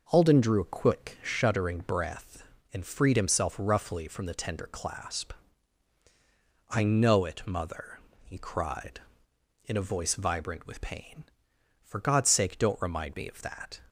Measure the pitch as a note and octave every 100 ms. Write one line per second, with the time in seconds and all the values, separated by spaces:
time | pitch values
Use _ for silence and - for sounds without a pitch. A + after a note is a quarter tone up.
0 | _ E3 E3 D3 A2+ G#2+ F2 - B2 -
1 | - - - - A#2 G2+ F2+ E2+ - F2+
2 | D#2+ D#2 - - - _ _ F#2+ F2+ -
3 | C#3 A#2 F#2+ - F2 - G2+ G#2 - F2
4 | D#2+ - F2+ - - E2+ - - - -
5 | - - - - _ _ _ _ _ _
6 | _ _ _ _ _ _ _ A2+ G#2 G#2+
7 | A#2 G#2 F2 - - F2+ E2 - - -
8 | - _ - F#2 - - D#2+ A#1+ - -
9 | - _ _ _ _ _ - G#2+ F#2+ F#2
10 | E2+ - F#2+ E2+ D#2+ E2 - - - -
11 | - - - _ _ _ _ _ _ G#2+
12 | D3 C#3+ - - F#2+ - G#2+ - F2+ D#2+
13 | D2+ - - - - - - - -